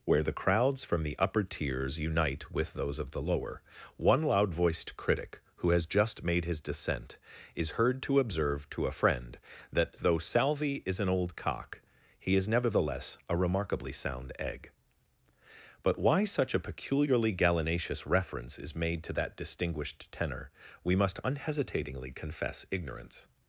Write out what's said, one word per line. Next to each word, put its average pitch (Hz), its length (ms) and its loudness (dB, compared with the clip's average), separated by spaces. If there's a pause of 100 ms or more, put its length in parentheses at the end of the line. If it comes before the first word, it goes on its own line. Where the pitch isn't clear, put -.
Where 76 200 4
the 73 100 0
crowds 123 500 2
from 82 200 0
the 76 160 -4
upper 101 240 2
tiers 69 560 -2
unite 78 500 -2
with 80 240 -2
those 69 240 -4
of 69 140 -6
the 71 100 -4
lower, 71 400 -2 (360)
one 113 260 4
loud 104 300 4
voiced 85 440 0
critic, - 440 -2 (160)
who 87 120 2
has 85 160 4
just 104 380 0
made 85 200 0
his 82 160 -4
descent, - 600 -4 (360)
is 80 160 0
heard 127 320 0
to 139 160 4
observe 78 520 0
to 76 160 -2
a 65 100 -4
friend 62 420 0 (360)
that 85 240 0
"though 85 200 2
Salvi 139 680 2
is 95 160 0
an 95 80 2
old 92 260 0
cock, - 460 -6 (360)
he 95 160 0
is 95 140 4
nevertheless 101 680 0 (100)
a 87 80 0
remarkably 90 560 0
sound 65 480 -4
egg;" 60 320 -8 (1120)
but 92 180 2
why 143 240 6
such 151 300 2
a 95 60 2
peculiarly 123 720 2
gallinaceous 85 720 2
reference 71 520 0
is - 160 -6
made 82 300 -2
to - 80 -6
that 80 240 -2
distinguished - 760 -4
tenor, 65 360 -4 (320)
we 92 140 2
must 98 300 2
unhesitatingly 98 840 -2
confess - 600 -6
ignorance. 64 560 -8 (200)